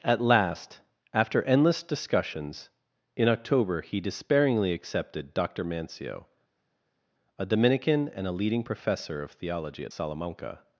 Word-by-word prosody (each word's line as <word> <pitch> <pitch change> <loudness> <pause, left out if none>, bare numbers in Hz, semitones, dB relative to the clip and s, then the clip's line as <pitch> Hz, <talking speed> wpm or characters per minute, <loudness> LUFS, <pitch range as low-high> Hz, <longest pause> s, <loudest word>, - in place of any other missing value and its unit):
At 120 -1 +3
last, 120 -7 +3 0.3
after 110 0 +3
endless 155 +6 +5
discussions, 80 - -3 0.5
in 115 0 +4
October 115 - +1
he 100 - -5
despairingly 115 -3 +2
accepted 75 -4 -6
Doctor - - -2
Mancio, 85 -2 -8 1.1
a 95 - -4
Dominican 130 +8 +3
and 95 -8 -8
a 95 - -3
leading 110 +6 -1
professor 80 -9 -4
of 75 - -10
theology 85 -4 -7
at - - -11
Salamanca. 80 +2 -8
110 Hz, 120 wpm, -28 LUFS, 85-125 Hz, 1.1 s, endless